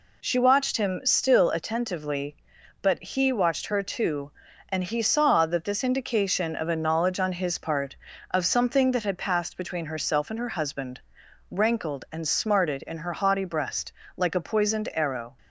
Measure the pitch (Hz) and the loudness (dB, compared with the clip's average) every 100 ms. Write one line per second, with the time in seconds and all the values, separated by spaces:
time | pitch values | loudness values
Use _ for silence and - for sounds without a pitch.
0 | _ _ - 254 254 269 277 - 202 185 | _ _ -2 4 6 6 2 -2 -2 0
1 | 170 - - 240 170 165 - 233 240 165 | 0 0 6 6 6 2 -2 -4 -2 -4
2 | 151 143 143 - _ - - _ 196 180 | -2 -2 -4 -10 _ -20 -20 _ 0 0
3 | - 262 269 233 170 160 - 202 190 - | -2 0 0 2 0 0 -2 -2 -2 -2
4 | 202 147 143 - - - - 185 180 233 | 0 0 -6 -14 -20 -20 -6 -4 -2 -2
5 | 220 302 302 185 160 165 202 202 254 254 | 0 2 4 4 4 0 0 -2 0 -2
6 | - 220 196 - 165 160 165 160 160 160 | 0 0 0 0 -2 -2 -2 0 2 2
7 | 185 185 185 175 180 - - 147 139 - | 2 0 -2 0 -4 -4 -2 -2 -2 -10
8 | - - - 185 175 240 247 269 262 240 | -20 -20 -2 -2 0 0 2 4 4 2
9 | 214 180 - 175 170 - 180 180 156 156 | -2 -4 -2 -2 -2 -8 -6 -6 -4 -4
10 | - 151 147 220 240 185 147 - 127 127 | 0 0 0 -4 -4 -2 -4 -4 -8 -10
11 | _ - - - - 180 220 233 160 139 | _ -20 -20 -20 -8 0 2 2 -2 -4
12 | - 160 160 - 214 202 170 139 - 165 | -6 -6 -4 -4 2 2 2 -2 -6 -8
13 | 170 160 196 196 185 156 127 - - - | -6 0 2 2 0 -2 -2 -6 -8 -16
14 | - - 175 180 - 214 208 214 214 - | -20 -2 0 0 0 0 2 0 -2 -2
15 | 147 127 117 - - | -2 -2 -8 -14 -20